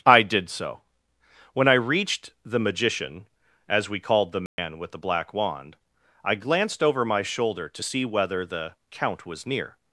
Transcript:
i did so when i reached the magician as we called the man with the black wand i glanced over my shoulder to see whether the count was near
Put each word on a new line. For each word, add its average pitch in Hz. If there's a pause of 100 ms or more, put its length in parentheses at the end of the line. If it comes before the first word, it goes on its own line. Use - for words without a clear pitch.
i 120
did 95
so - (720)
when 131
i 131
reached 131 (120)
the 113
magician 101 (420)
as 104
we 101
called 101
the 95
man 82
with 85
the 80
black 85
wand 78 (500)
i 101
glanced 160
over 135
my 107
shoulder 98
to -
see 131
whether 95
the 82 (160)
count 113
was 82
near 123 (140)